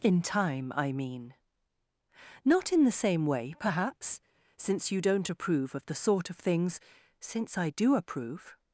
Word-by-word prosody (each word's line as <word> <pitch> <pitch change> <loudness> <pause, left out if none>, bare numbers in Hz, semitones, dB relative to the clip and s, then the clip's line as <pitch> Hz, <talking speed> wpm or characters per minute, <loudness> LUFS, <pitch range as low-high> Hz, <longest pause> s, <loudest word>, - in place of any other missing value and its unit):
In 180 -7 +5
time, 140 -11 -1
I 140 -1 0
mean. 125 -2 -7 1.1
Not 370 +8 +4
in 320 -5 +8
the 245 - +5
same 175 -8 +1
way, 135 -1 -1
perhaps, 200 - -2 0.4
since 195 +1 -1
you 195 - 0
don't 195 -1 +2
approve 155 -7 -1
of 140 - -8
the 155 - -4
sort 185 +4 +1
of 180 - -11
things" 175 -1 0 0.4
"Since 225 -4 -6
I 175 -4 0
do 240 - +4
approve? 140 - -6
180 Hz, 160 wpm, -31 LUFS, 140-205 Hz, 1.1 s, in